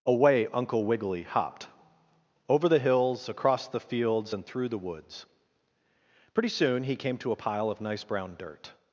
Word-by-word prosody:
Away 125 -2 +6
Uncle 120 -2 -1
Wiggily 105 -5 -1
hopped - - -3 0.8
over 175 +4 +5
the 160 -3 +6
hills, 125 -2 +2
across 130 -1 +1
the 125 -2 -4
fields 110 -3 -1
and 95 -4 -6
through 125 -1 -4
the 110 -2 -4
woods. 85 -4 -11 1.1
Pretty 230 +2 +2
soon 130 - +1
he 135 0 -1
came 125 0 -3
to - - -3
a - - -4
pile 105 +1 -2
of 105 - -7
nice 105 -1 -5
brown 100 -3 -6
dirt. - - -14
120 Hz, 170 wpm, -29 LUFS, 105-130 Hz, 1.1 s, Away